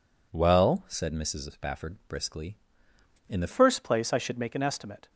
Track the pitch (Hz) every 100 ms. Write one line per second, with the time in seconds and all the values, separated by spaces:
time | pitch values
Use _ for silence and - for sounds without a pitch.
0 | _ _ _ 80 85 90 104 190 - -
1 | 82 78 78 78 71 - 73 69 80 92
2 | _ 71 - 82 80 110 _ _ _ _
3 | _ _ _ 92 87 - 254 - - 113
4 | 113 131 - 120 117 139 139 - 107 101
5 | -